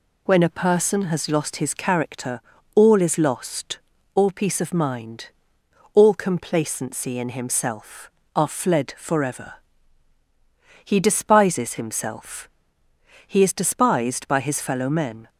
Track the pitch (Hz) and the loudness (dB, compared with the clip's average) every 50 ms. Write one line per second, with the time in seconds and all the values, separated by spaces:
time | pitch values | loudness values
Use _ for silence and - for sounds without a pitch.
0 | _ _ _ _ _ - 190 180 175 160 _ - - 185 175 175 - - - 202 | _ _ _ _ _ 2 4 4 4 2 _ -2 0 0 0 0 0 -2 -2 -2
1 | 196 156 165 147 - - 151 151 147 - - - 156 139 - - - - 185 170 | -2 -2 -4 -4 -2 0 -2 -2 -2 -4 -6 -6 -6 -6 -6 -4 -2 0 0 0
2 | 143 _ - - - 131 123 120 _ _ _ _ _ _ _ 208 214 220 220 202 | -2 _ -8 -10 -8 -8 -10 -10 _ _ _ _ _ _ _ 6 8 8 6 6
3 | 175 160 - - 156 143 123 - - - - - - _ - - _ _ _ _ | 2 0 2 2 2 2 0 -2 -8 -12 -12 -12 -12 _ -16 -16 _ _ _ _
4 | _ _ _ 196 196 196 185 - 214 185 - - 175 - - 170 156 135 127 120 | _ _ _ 2 2 2 0 -2 -4 -4 -2 -4 -6 -4 -2 -2 -2 -2 -4 -6
5 | 113 113 117 113 - - _ _ _ _ _ _ _ _ _ _ _ _ _ 208 | -10 -14 -16 -16 -18 -20 _ _ _ _ _ _ _ _ _ _ _ _ _ 6
6 | 208 220 196 - - 202 185 170 - - - 170 147 - - - 135 123 - - | 8 8 6 2 -2 -2 -2 -2 -2 -2 -2 -2 -2 -2 -6 -8 -8 -8 -8 -8
7 | - 135 123 123 123 123 120 131 123 123 - - - 127 113 107 - - - - | -8 -6 -6 -6 -6 -6 -6 -8 -6 -4 -4 -2 -2 -4 -6 -6 -14 -20 -20 -20
8 | - - _ _ _ _ _ 165 151 - - - - 185 170 151 127 - - - | -20 -20 _ _ _ _ _ 0 0 0 -2 -4 0 0 0 0 0 -4 -10 -16
9 | - - 170 156 139 127 120 - - - - - _ _ _ _ _ _ _ _ | -6 -4 -2 -2 -2 -4 -6 -10 -16 -18 -20 -20 _ _ _ _ _ _ _ _
10 | _ _ _ _ _ _ _ _ _ _ _ _ _ _ - - _ - 208 202 | _ _ _ _ _ _ _ _ _ _ _ _ _ _ -20 -20 _ 0 0 2
11 | 170 214 196 - - - 214 214 208 185 - - 120 - - - 117 110 - - | 2 2 0 0 2 6 6 6 6 4 0 -2 -6 -6 -8 -8 -8 -8 -8 -6
12 | - 113 107 - - - - - - _ _ _ _ _ _ _ _ _ _ _ | -8 -8 -10 -10 -16 -16 -16 -16 -18 _ _ _ _ _ _ _ _ _ _ _
13 | _ _ _ - _ _ - 196 190 185 - - 180 - - - 254 247 185 127 | _ _ _ -20 _ _ 2 4 4 4 2 -4 -4 -4 0 2 2 2 4 2
14 | 117 123 127 - - - 143 135 - 143 139 - - - 135 127 127 135 151 165 | 0 -2 -4 -6 -4 -2 -2 0 0 -2 -4 -4 -4 -4 -4 -2 -2 -2 -2 -2
15 | 151 120 110 113 110 - _ | -2 -4 -6 -12 -20 -20 _